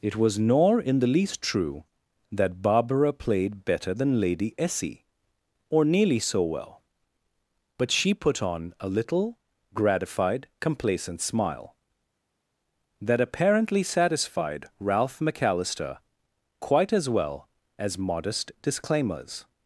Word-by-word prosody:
It 105 0 -3
was 110 -1 +2
nor 160 - +5
in 135 -7 +1
the 125 - +3
least 180 +10 +1
true 75 +2 -2 0.5
that 95 -1 -1
Barbara 125 +7 +3
played 100 -6 -2
better 95 - -1
than 135 0 +1
Lady 100 +4 -1
Essie, 170 +2 -3 0.6
or 155 0 +4
nearly 180 - +4
so - - +1
well, 80 -2 -5 1.0
but 125 -1 -1
she 195 +2 +4
put 155 -8 0
on 85 -1 -5
a 95 - -7
little, 170 - -1 0.4
gratified, 105 +3 0
complacent 95 - -2
smile, - - -2 1.2
that 120 +4 +1
apparently 200 - +3
satisfied 175 -5 0
Ralph 100 +6 0
McAllister 150 - -1 0.6
quite 165 +9 +3
as 195 -10 +2
well 75 - -2 0.3
as 100 -3 -4
modest 85 -4 -3
disclaimers. 130 - -3
120 Hz, 115 wpm, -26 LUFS, 95-155 Hz, 1.2 s, nor